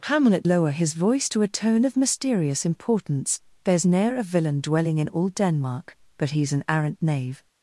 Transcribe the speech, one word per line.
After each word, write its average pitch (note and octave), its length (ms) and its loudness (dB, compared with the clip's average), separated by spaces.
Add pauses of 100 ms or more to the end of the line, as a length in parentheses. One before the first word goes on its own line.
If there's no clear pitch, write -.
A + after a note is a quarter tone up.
Hamlet B3 440 2
lower E3+ 280 2
his D#3 200 0
voice G#3 380 0
to G#3+ 140 0
a G#3 60 0
tone A3+ 360 0
of C4+ 120 -2
mysterious A3+ 680 0
importance: E3 760 -2 (220)
"There's F3+ 240 2
ne'er G3 300 2
a B3 80 -4
villain D#3+ 360 0
dwelling D#3 380 0
in D3+ 120 0
all F3 180 -2
Denmark D#3 680 -2 (220)
but D3 120 -2
he's D3 220 -2
an C#3 160 -2
arrant D#3 320 -2
knave." C3+ 440 -4 (180)